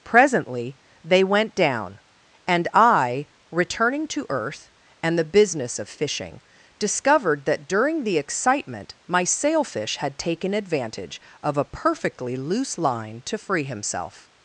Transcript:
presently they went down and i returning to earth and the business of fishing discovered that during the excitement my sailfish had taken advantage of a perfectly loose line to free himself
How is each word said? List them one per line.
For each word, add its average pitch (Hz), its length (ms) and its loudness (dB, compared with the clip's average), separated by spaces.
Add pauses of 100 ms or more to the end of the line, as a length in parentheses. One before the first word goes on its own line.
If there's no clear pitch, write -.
presently 139 720 2 (260)
they 185 200 6
went 202 320 2
down 117 440 2 (480)
and 170 260 2
i 151 540 4 (220)
returning 233 600 0
to - 200 -6
earth 135 420 -6 (320)
and 165 140 0
the 160 80 0
business 156 540 2
of 107 100 -8
fishing 107 520 -6 (380)
discovered 202 680 2
that 147 240 -2
during 269 360 0
the 190 140 0
excitement 139 760 -2 (120)
my 180 180 0
sailfish 285 760 -2
had 139 200 -4
taken 185 360 -4
advantage 131 680 -6 (240)
of 143 140 0
a 139 80 0
perfectly 135 720 -4
loose 180 420 -4
line 117 460 -4
to - 140 -6
free 175 260 -2
himself 104 680 -8 (140)